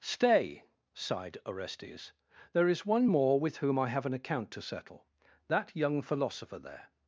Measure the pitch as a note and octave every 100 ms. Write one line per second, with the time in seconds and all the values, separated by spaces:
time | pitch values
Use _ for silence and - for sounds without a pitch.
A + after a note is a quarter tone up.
0 | - - A#3+ G#3+ F#2 C#2+ _ _ _ -
1 | - G2 F2+ - - F#2+ F#2 - - D#2+
2 | - _ _ - - E3+ F3 F3 G3+ A3
3 | B3 D#3 C3+ C#3 D#3+ - C#3 C3+ B2+ B2+
4 | C3 B2+ - D3 G#2 - - F2 - D2+
5 | _ _ _ _ - E3+ G#3+ D#3 C#3+ D3
6 | C3+ D3 C3 - - F#2+ C#2 C#2+ - _